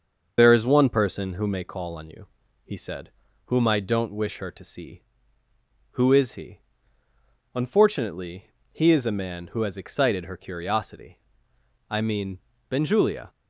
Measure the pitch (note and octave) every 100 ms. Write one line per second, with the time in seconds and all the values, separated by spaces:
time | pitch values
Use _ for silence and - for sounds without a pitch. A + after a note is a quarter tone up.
0 | _ _ _ - A#2+ A#2 A#2 D3 C3+ A2
1 | G2+ - F#2+ F2+ G#2 F#2+ F2 F#2+ F2 E2
2 | D#2+ - - _ _ _ _ G2 - D2+
3 | D2+ _ _ _ _ B2 A#2 G#2+ F#2+ A#2
4 | A2+ G#2 G#2 - F#2 - F#2+ - D#2 -
5 | _ _ _ _ _ _ _ _ _ -
6 | B2+ C#3 B2+ - D2 - _ _ _ _
7 | _ _ _ _ _ B2 B2+ G3+ G#3 -
8 | A2 E2+ F2+ F2+ _ _ _ - D#3+ D#3+
9 | A#2 G2+ F#2 F2 F2 A#2 G#2+ F#2 - -
10 | C3 G2 F2 F#2 - F2 F2+ G#2+ - -
11 | A#1+ - _ _ _ _ _ _ _ G#2+
12 | A2 G#2 G2 F#2 _ _ _ C#3+ D3+ G#3+
13 | B2+ C#2 - _